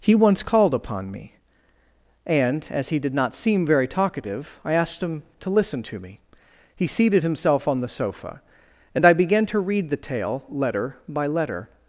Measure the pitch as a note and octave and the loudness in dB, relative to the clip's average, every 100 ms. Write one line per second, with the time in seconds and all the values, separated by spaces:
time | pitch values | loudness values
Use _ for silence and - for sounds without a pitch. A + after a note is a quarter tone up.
0 | - G#3+ G#3+ F#3+ - A3+ G3 C3 - G2+ | 6 6 6 4 2 4 4 2 -4 -8
1 | F#2+ G2+ G#2 _ _ _ _ _ _ _ | -8 -10 -14 _ _ _ _ _ _ _
2 | _ _ - D#3 B2 D3+ - C#3+ C3 D3+ | _ _ -2 0 2 -2 -4 -6 -2 -2
3 | C3+ C3+ B2+ - A3+ G3+ D#3 D3 B2+ F#3+ | -2 0 -2 0 0 2 4 2 2 0
4 | F#3+ D3 G#2 G#2 D3+ - D#3+ E3 E3 - | -2 -2 -6 -8 -8 -10 -2 0 0 -4
5 | F3 D#3 - _ F#3+ G3+ G3+ B2+ G#2+ G#2 | -6 -6 -10 _ 0 0 0 -6 -8 -12
6 | F2+ G2+ _ _ _ _ _ - F3+ - | -12 -18 _ _ _ _ _ -6 -4 2
7 | A3+ F#3+ E3 D#3+ D3+ C#3+ D3+ C3 B2 - | 4 4 2 0 2 2 0 -2 -4 -4
8 | A2 - - - _ _ _ _ _ E3+ | -6 -6 -14 -16 _ _ _ _ _ 4
9 | F3 E3+ F3 G#3 G#3+ G#3+ F#3 G#3 D#3+ D3 | 4 6 2 2 0 -2 0 -2 -2 -6
10 | - B2 F#2 C3 - C#3+ C3 G#2+ B2 - | -6 -4 -4 -6 -8 -4 -2 -2 -4 -8
11 | - D3 D3 D#3+ D3 F2+ G#2+ _ | -10 -6 -4 -4 -4 -6 -10 _